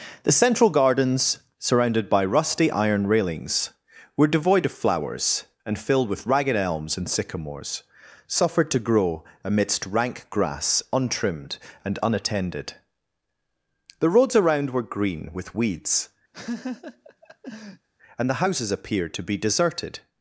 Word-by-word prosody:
The -, -, +3 dB
central 235 Hz, -1 st, +6 dB
gardens, 130 Hz, -3 st, +3 dB, 0.2 s
surrounded 120 Hz, -4 st, +1 dB
by 100 Hz, -1 st, +3 dB
rusty 155 Hz, -, +2 dB
iron 105 Hz, -1 st, +1 dB
railings, 95 Hz, -7 st, 0 dB, 0.5 s
were 150 Hz, +2 st, +6 dB
devoid 175 Hz, +4 st, +3 dB
of -, -, -1 dB
flowers -, -, -1 dB, 0.2 s
and 105 Hz, 0 st, -3 dB
filled 125 Hz, +3 st, 0 dB
with 100 Hz, -, -5 dB
ragged 135 Hz, 0 st, +2 dB
elms 80 Hz, -6 st, -2 dB
and 90 Hz, -2 st, -6 dB
sycamores, 75 Hz, -3 st, -5 dB, 0.4 s
suffered 165 Hz, -2 st, +1 dB
to 130 Hz, -, +2 dB
grow 100 Hz, -8 st, 0 dB, 0.2 s
amidst 100 Hz, +1 st, 0 dB
rank 115 Hz, +5 st, -2 dB
grass 85 Hz, -9 st, +1 dB
untrimmed 110 Hz, -, -2 dB, 0.3 s
and 100 Hz, 0 st, -4 dB
unattended. 100 Hz, -4 st, -2 dB, 1.3 s
The 160 Hz, -, +3 dB
roads 245 Hz, +6 st, +5 dB
around 155 Hz, -, +3 dB
were 130 Hz, 0 st, -1 dB
green 100 Hz, -7 st, -5 dB
with 90 Hz, -1 st, -10 dB
weeds, 105 Hz, -5 st, 0 dB, 2.1 s
and 120 Hz, +2 st, -1 dB
the 135 Hz, +7 st, 0 dB
houses 150 Hz, -, 0 dB
appeared 95 Hz, -4 st, -4 dB
to -, -, -5 dB
be 100 Hz, +3 st, -4 dB
deserted. 110 Hz, -, -1 dB
110 Hz, 125 wpm, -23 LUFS, 100-140 Hz, 2.1 s, central